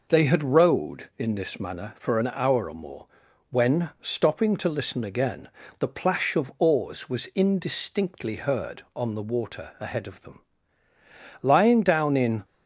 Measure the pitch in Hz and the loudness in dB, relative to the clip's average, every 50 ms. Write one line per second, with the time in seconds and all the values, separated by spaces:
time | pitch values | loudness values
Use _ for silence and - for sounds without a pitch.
0 | _ _ 165 160 160 131 160 156 151 131 131 160 175 175 147 95 76 76 73 - | _ _ 4 4 6 4 2 2 2 4 6 6 6 6 4 2 -2 -6 -10 -14
1 | - - _ - 117 113 107 101 95 - - - 98 90 92 87 95 107 - - | -16 -20 _ -6 -4 -2 -2 -4 -6 -8 -8 -8 -8 -8 -8 -8 -10 -12 -14 -8
2 | - - 120 110 117 127 - - 127 135 135 120 98 80 78 80 78 71 69 71 | -4 -2 0 0 0 -2 -2 -2 0 2 2 2 0 -4 -10 -10 -12 -12 -14 -14
3 | - _ _ _ _ _ _ _ _ _ - 123 120 123 139 170 170 151 - _ | -18 _ _ _ _ _ _ _ _ _ 0 2 4 4 4 2 0 -4 -8 _
4 | - - - - - 156 - - 226 214 202 - - 175 151 147 123 - - 127 | -10 -8 -2 2 2 2 2 2 0 0 0 0 -2 -2 -2 -2 -6 -4 -4 -4
5 | 110 101 98 117 135 123 87 71 - - _ - - - - _ - 131 - - | -6 -4 -2 -2 -2 -2 -4 -8 -14 -20 _ -20 -20 -20 -6 _ -6 -6 -6 -2
6 | - 185 180 - - - - 170 135 131 - _ 175 160 151 123 101 - - - | -2 0 0 0 -4 -2 -2 -2 -2 -4 -2 _ 2 4 4 2 0 -6 -12 -14
7 | - - 127 120 - - _ 202 190 196 196 185 - - - - - - _ 208 | -8 -6 -6 -6 -6 -6 _ 0 2 2 2 0 -2 -4 -6 -6 -8 -6 _ -4
8 | 196 180 - - - 113 107 104 - 139 135 110 87 - - - - _ _ 131 | -4 -4 -6 -8 -6 -6 -6 -4 -2 -2 -2 -2 -2 -6 -10 -14 -18 _ _ -4
9 | 123 117 104 107 104 107 120 120 113 - - - - - - - 107 98 - 113 | -4 -4 -4 -4 -4 -2 -4 -4 -4 -6 -10 -14 -14 -16 -12 -12 -10 -6 -6 -6
10 | 95 98 92 - _ - - - _ _ _ _ _ _ _ _ _ _ _ _ | -8 -8 -16 -16 _ -20 -20 -20 _ _ _ _ _ _ _ _ _ _ _ _
11 | _ _ - - - - - - - 131 139 165 202 233 240 226 - 190 165 156 | _ _ -20 -20 -20 -20 -16 -4 2 4 4 6 6 6 4 4 4 2 2 2
12 | 151 147 143 135 127 117 113 107 101 _ _ _ _ | 2 2 4 4 4 2 2 -2 -4 _ _ _ _